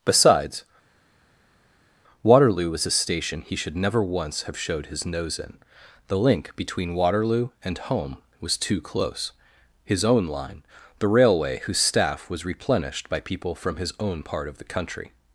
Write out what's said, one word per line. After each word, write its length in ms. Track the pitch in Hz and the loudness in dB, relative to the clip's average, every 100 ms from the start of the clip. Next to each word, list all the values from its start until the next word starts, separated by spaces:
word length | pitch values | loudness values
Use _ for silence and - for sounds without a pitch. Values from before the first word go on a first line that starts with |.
Besides, 600 | - 92 160 82 73 - - _ _ _ _ _ _ _ _ _ _ _ _ _ _ _ | 2 6 6 6 0 -10 -18 _ _ _ _ _ _ _ _ _ _ _ _ _ _ _
Waterloo 480 | 107 127 135 87 85 | 8 8 8 4 0
was 160 | 80 85 | -2 -2
a 40 | |
station 520 | - - 85 - 80 | -2 0 -2 -2 -8
he 140 | - 90 | -6 -6
should 200 | - 80 | -4 -2
never 260 | 98 113 | 0 2
once 400 | 95 90 78 - | 0 -2 -4 -8
have 160 | - - | -8 -8
showed 280 | - - 76 | -4 -4 -4
his 180 | 76 | -8
nose 340 | 87 85 82 - | -4 -4 -4 -6
in; 200 | - - _ - - - _ | -10 -16 _ -20 -20 -20 _
the 100 | 98 | 2
link 360 | 127 92 - - | 2 2 -2 -10
between 380 | 87 - 87 | -6 -4 -4
Waterloo 560 | 87 87 104 113 117 120 _ | 2 2 2 0 0 -2 _
and 140 | 95 87 | -8 -8
home 400 | - 120 69 65 _ _ | -4 -4 -4 -12 _ _
was 160 | - - | -6 -6
too 240 | - 98 | -2 -2
close 520 | - - 95 - - _ _ _ _ _ | -2 -4 -4 -4 -12 _ _ _ _ _
his 200 | - 98 | -4 0
own 220 | 107 123 85 | 4 2 2
line 360 | 71 69 73 _ - - _ | -6 -10 -14 _ -20 -20 _
the 100 | 202 | 2
railway 520 | 113 123 87 71 64 | 6 6 6 0 -4
whose 140 | - 92 | -4 -2
staff 520 | - 113 80 71 - | 0 2 0 -2 -8
was 140 | 85 | -8
replenished 680 | 87 85 - 117 69 - - | -6 -6 0 0 0 -8 -6
by 100 | 80 | -6
people 340 | - 92 87 | -4 -6 -6
from 220 | 82 92 82 | -4 -6 -4
his 160 | 90 - | -8 -4
own 220 | 104 82 | -4 -4
part 260 | - 80 73 | -6 -6 -8
of 100 | 69 | -10
the 60 | |
country. 480 | - 92 - - - _ _ | -8 -6 -6 -10 -14 _ _